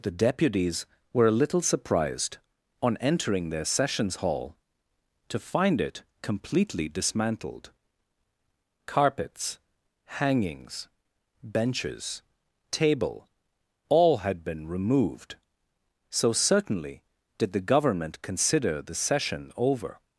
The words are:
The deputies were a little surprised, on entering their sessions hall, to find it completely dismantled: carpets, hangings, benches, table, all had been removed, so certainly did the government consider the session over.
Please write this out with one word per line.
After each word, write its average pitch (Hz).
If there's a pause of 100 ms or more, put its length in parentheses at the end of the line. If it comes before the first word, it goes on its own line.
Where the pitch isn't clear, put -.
The 104
deputies 98 (260)
were 120
a 113
little 147
surprised, 78 (440)
on 120
entering 107
their 80
sessions -
hall, 69 (760)
to -
find 170
it 71 (200)
completely 101
dismantled: 92 (1160)
carpets, - (600)
hangings, 92 (540)
benches, 110 (480)
table, 113 (640)
all 160
had 92
been 80
removed, 92 (760)
so 120
certainly 98 (320)
did 101
the 95
government 101
consider 95
the -
session 76
over. 120 (180)